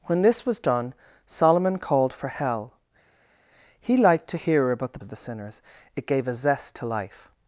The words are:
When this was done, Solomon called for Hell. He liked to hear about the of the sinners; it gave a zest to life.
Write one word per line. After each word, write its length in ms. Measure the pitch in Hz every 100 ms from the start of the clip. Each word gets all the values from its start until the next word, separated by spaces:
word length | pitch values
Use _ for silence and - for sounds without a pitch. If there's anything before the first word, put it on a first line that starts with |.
When 180 | - 175
this 220 | 202 226
was 140 | 254 220
done, 340 | 143 123 123 - _ _
Solomon 520 | - - 160 170 185 190
called 340 | - 139 131
for 180 | - 135
Hell. 440 | - 139 113 117 _ _ _ _ _ _ _ _ _ _ _
He 180 | - 254
liked 300 | 202 165 -
to 80 | 165
hear 340 | - 156 127
about 220 | 123 127
the 60 | -
of 80 | 101
the 80 | 107
sinners; 440 | - 113 104 - _ - _
it 120 | - -
gave 200 | 135 127
a 60 |
zest 420 | 120 143 139 - -
to 80 |
life. 460 | 120 110 95 - - _